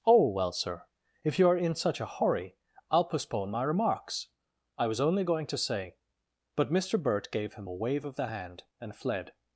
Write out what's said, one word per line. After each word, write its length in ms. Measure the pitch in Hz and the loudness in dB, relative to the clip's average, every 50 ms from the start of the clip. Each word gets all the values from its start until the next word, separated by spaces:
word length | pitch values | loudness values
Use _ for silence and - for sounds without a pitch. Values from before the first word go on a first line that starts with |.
| _ | _
"Oh, 260 | 226 233 226 160 117 | 8 8 8 6 4
well, 220 | 95 95 92 90 | 2 0 -2 -2
sir, 360 | - - - 87 87 87 - _ _ _ _ _ _ _ _ | -2 -4 -6 -6 -6 -8 -12 _ _ _ _ _ _ _ _
if 140 | - - | -2 2
you 100 | - 185 | 4 6
are 100 | 175 180 | 6 6
in 180 | 180 180 165 160 | 4 2 -2 -2
such 260 | - - 180 139 - | 0 -2 -2 -2 -2
a 80 | 113 - | -6 -8
hurry, 460 | - - - 196 131 92 90 92 _ _ _ _ _ - _ _ | -4 0 0 2 2 0 -2 -8 _ _ _ _ _ -20 _ _
I'll 160 | - 170 175 | 2 2 2
postpone 460 | - - 147 - _ - 104 98 98 | 2 -2 -4 -4 _ -4 -2 -2 -2
my 120 | 104 117 131 | -2 -2 -2
remarks. 680 | 147 160 190 233 196 127 - - - - - - _ _ _ _ _ _ _ _ _ _ | 0 0 2 2 0 0 -2 -6 -10 -10 -10 -10 _ _ _ _ _ _ _ _ _ _
I 100 | - 123 | -2 0
was 120 | 113 110 104 | 0 2 2
only 240 | 139 160 180 202 190 | 2 2 2 2 2
going 220 | 170 170 160 156 | 0 0 -2 -2
to 140 | - - 123 | -4 -4 -4
say," 380 | - - 120 101 95 90 _ _ _ _ _ _ _ _ _ _ _ _ _ | -2 -2 -2 -4 -4 -8 _ _ _ _ _ _ _ _ _ _ _ _ _
But 160 | - 143 117 | -2 0 2
Mister 260 | 156 190 185 - - | 2 0 0 0 -2
Burt 340 | 196 143 131 104 101 - - | 0 2 2 0 0 -2 -4
gave 220 | - 110 107 104 - | -4 -4 -4 -4 -8
him 160 | - 101 | -10 -10
a 80 | 92 90 | -10 -6
wave 300 | 90 110 120 139 147 143 | -4 -2 -2 -2 -2 -4
of 100 | 143 127 | -6 -6
the 120 | - 131 | -6 -6
hand, 400 | 117 113 101 90 87 90 - _ _ _ _ | -4 -6 -8 -8 -10 -12 -16 _ _ _ _
and 160 | 113 110 - | -12 -12 -12
fled. 380 | - - 131 110 95 85 - _ _ _ _ _ | -4 -2 -2 -2 -2 -4 -8 _ _ _ _ _